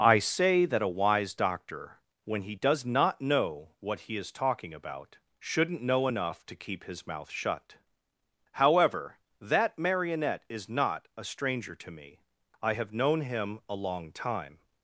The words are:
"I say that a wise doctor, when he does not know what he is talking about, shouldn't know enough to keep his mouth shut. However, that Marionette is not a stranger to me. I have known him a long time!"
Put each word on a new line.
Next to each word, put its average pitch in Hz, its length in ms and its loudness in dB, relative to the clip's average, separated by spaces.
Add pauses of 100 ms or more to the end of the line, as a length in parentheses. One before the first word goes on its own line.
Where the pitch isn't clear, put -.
"I 113 140 10
say 180 480 4
that 123 160 0
a 104 60 2
wise 98 480 2
doctor, 87 640 -4 (260)
when 107 160 -4
he 104 140 -8
does 135 320 2
not 135 340 2
know 95 520 0 (100)
what 101 180 -4
he 113 160 -8
is - 160 -8
talking 123 420 -2
about, 71 440 -12 (200)
shouldn't 160 440 -2
know 131 260 2
enough 98 420 -2
to 92 80 -14
keep 92 280 -10
his 90 240 -10
mouth 78 240 -8
shut. - 460 -6 (760)
However, 139 640 4 (240)
that 156 380 0
Marionette 165 720 -2
is 110 180 -8
not 113 480 -2
a - 80 -10
stranger 123 520 -4
to - 140 -14
me. 73 280 -16 (420)
I 110 140 0
have 107 180 -4
known 139 300 2
him 110 480 -4
a 104 60 -2
long 90 360 -4
time!" 80 480 -6 (240)